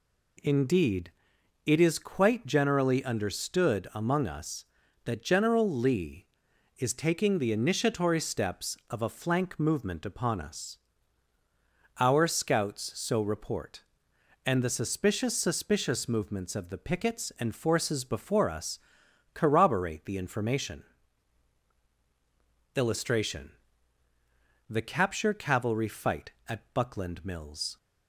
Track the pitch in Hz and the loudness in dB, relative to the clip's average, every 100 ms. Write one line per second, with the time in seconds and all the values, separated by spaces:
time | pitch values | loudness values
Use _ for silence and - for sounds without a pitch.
0 | _ _ _ - 151 143 131 185 143 92 | _ _ _ -6 0 2 4 4 4 0
1 | 87 _ _ _ _ _ - 156 170 156 | -6 _ _ _ _ _ 2 6 6 4
2 | - - 196 240 127 151 139 139 131 131 | -10 2 2 2 0 2 4 2 4 2
3 | 131 113 101 - - 180 175 101 90 107 | 0 -2 -2 -4 -4 2 2 2 -4 -6
4 | 110 147 107 73 - - - _ _ _ | 0 0 0 -6 -10 -14 -16 _ _ _
5 | - 113 - 185 226 226 214 131 127 113 | -6 -6 2 2 4 2 2 2 2 2
6 | 78 78 _ _ _ _ _ - 120 - | -2 -10 _ _ _ _ _ -6 -6 -2
7 | 160 165 208 190 120 107 131 196 233 226 | -2 0 0 2 0 2 2 2 0 2
8 | 175 165 - - 98 - - - _ 110 | 0 0 -2 -2 -2 -4 -10 -10 _ -4
9 | 110 - 165 170 185 - 151 156 95 82 | -4 -4 -2 0 -2 -2 0 0 -2 -6
10 | 101 - 120 101 73 - - - _ _ | -8 -4 -2 -2 -6 -12 -14 -16 _ _
11 | _ _ _ _ _ _ _ _ _ - | _ _ _ _ _ _ _ _ _ 0
12 | 127 143 165 - - 123 101 - - - | 4 4 4 0 2 2 2 -4 -12 -10
13 | - 117 104 107 - 98 - - _ _ | -2 0 0 -4 -4 -6 -6 -18 _ _
14 | _ _ _ _ - 131 120 - 113 - | _ _ _ _ 0 0 0 -2 -4 2
15 | 202 202 247 - 185 - - 208 - 120 | 0 2 -2 0 -2 -2 0 0 0 -2
16 | - 113 101 101 90 110 87 95 - 180 | 0 -2 -2 -6 -6 -8 -8 -10 -6 -2
17 | 233 226 - - 117 - 160 165 - 147 | -2 -4 -12 -6 -6 -2 0 2 0 -4
18 | 127 110 - 208 123 78 - - _ _ | -4 -6 0 2 2 -2 -8 -12 _ _
19 | _ _ _ - 160 151 190 104 87 78 | _ _ _ 0 4 6 6 4 -2 -6
20 | - 95 92 113 107 135 - 71 - _ | -6 -6 -4 -4 -2 -2 -4 -12 -18 _
21 | _ _ _ _ _ _ _ _ _ _ | _ _ _ _ _ _ _ _ _ _
22 | _ _ _ _ _ _ _ - 117 104 | _ _ _ _ _ _ _ 0 0 0
23 | - 117 104 78 69 _ _ _ _ _ | 0 0 0 -6 -14 _ _ _ _ _
24 | _ _ _ _ _ _ _ 110 110 151 | _ _ _ _ _ _ _ -4 -2 0
25 | 196 - 214 208 - 127 120 110 110 - | 0 2 -2 -2 0 0 2 0 -2 -2
26 | 123 80 - _ - 113 _ - 120 - | -2 -2 -8 _ -10 -10 _ -4 -4 -4
27 | 90 82 87 85 76 78 - - _ _ | -8 -8 -8 -10 -12 -8 -10 -10 _ _